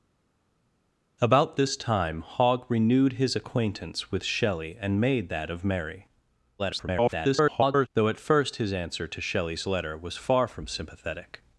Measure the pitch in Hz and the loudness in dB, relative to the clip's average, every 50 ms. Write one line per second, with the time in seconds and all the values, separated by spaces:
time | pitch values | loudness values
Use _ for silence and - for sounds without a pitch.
0 | _ _ _ _ _ _ _ _ _ _ _ _ _ _ _ _ _ _ _ _ | _ _ _ _ _ _ _ _ _ _ _ _ _ _ _ _ _ _ _ _
1 | _ _ _ _ 123 113 123 139 165 156 - - 139 135 - - - - 110 98 | _ _ _ _ 2 6 6 6 6 4 2 0 0 0 0 -6 -2 0 2 2
2 | 87 80 80 80 80 - - - 123 123 127 123 - - 120 113 110 110 127 131 | 2 0 -2 -6 -8 -8 0 4 4 4 4 2 0 0 2 4 4 6 6 6
3 | 135 135 123 113 135 117 - 107 - - - 123 113 104 98 - - 82 - - | 4 4 2 0 -2 0 0 -4 -6 -2 -2 0 0 0 -2 -6 -10 -10 -10 -10
4 | - - - 92 - - - - 120 107 92 82 80 80 85 - 98 101 98 101 | -8 -4 -6 -4 -2 -2 -2 0 0 0 0 -2 -6 -8 -8 -6 -2 0 2 2
5 | 117 135 139 123 92 85 87 78 78 76 85 82 90 98 95 90 80 78 82 95 | 2 2 2 0 -2 -4 -6 -6 -4 -6 -6 -4 -2 -2 0 0 -2 -6 -10 -12
6 | - _ _ _ _ _ _ _ _ _ _ - 101 92 85 - - 85 92 90 | -18 _ _ _ _ _ _ _ _ _ _ -6 -6 -4 -4 -4 -4 -2 0 2
7 | 117 - - 82 80 135 135 156 151 147 - - 131 139 135 139 131 - _ 113 | 2 2 0 0 0 0 2 2 2 2 2 2 2 2 2 0 0 0 _ 2
8 | 107 107 107 - - - 156 147 135 - - - 117 98 98 92 87 78 - - | 2 2 0 -4 0 2 2 2 2 0 -4 -4 -2 -2 -2 -4 -4 -6 -6 -8
9 | 85 80 - - - - - 101 87 82 82 82 - 95 95 90 82 78 78 78 | -8 -8 -8 -8 -8 -4 -2 -2 -2 -2 -4 -4 -2 -2 -2 -2 -2 -4 -8 -8
10 | 82 85 - - - - 131 127 123 110 - - 78 - - - 82 - - - | -8 -10 -10 -8 0 2 2 2 2 0 -4 -12 -10 -10 -8 -8 -8 -10 -12 -10
11 | _ 85 80 87 85 _ - - _ _ _ | _ -8 -8 -8 -12 _ -20 -20 _ _ _